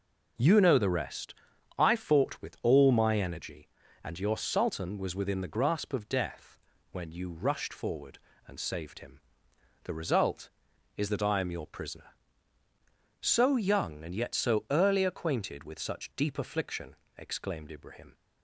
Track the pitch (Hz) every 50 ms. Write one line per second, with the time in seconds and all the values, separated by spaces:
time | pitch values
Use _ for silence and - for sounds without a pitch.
0 | _ _ _ _ _ _ _ - 120 151 214 214 190 180 156 127 107 95 87 82
1 | 73 - - - - - - - _ _ _ _ _ _ - - 143 185 240 226
2 | - - 151 143 131 - - - - 85 - _ - 117 131 139 139 135 123 113
3 | 113 110 110 107 95 87 85 78 - - 73 76 - _ _ _ _ - - _
4 | - 78 87 92 95 104 110 - - - - 190 233 240 - - 92 87 104 101
5 | 95 92 85 95 98 92 98 95 92 82 - 110 131 151 170 151 - _ - 120
6 | 107 _ - 131 104 - - - - - - _ _ _ _ _ _ _ - 92
7 | 87 82 82 90 92 90 82 82 95 131 147 - - - - - - 104 85 73
8 | 71 67 - - _ _ _ _ _ - 65 - - - 98 87 80 71 - -
9 | - 69 69 - _ _ _ _ _ _ _ _ _ _ _ _ _ - 82 78
10 | 82 95 151 190 160 98 - - - - _ _ _ _ _ _ _ _ _ -
11 | 104 92 104 90 104 104 104 98 92 87 87 85 78 _ - - 80 76 - -
12 | - - _ _ _ _ _ _ _ _ _ _ _ _ _ _ _ _ _ _
13 | _ _ _ _ - - - 233 247 277 285 247 202 185 208 202 139 85 76 73
14 | 80 85 90 101 117 - - - - 127 113 107 - _ 139 160 185 202 196 196
15 | 190 185 185 - - 165 139 117 98 - - 71 78 76 78 - - - 92 -
16 | - - _ - 147 151 - - 131 - - 160 156 - - - - 65 - _
17 | _ _ _ - - - - - - 98 87 78 78 73 78 73 69 71 - -
18 | 73 69 _ _ _ _ _ _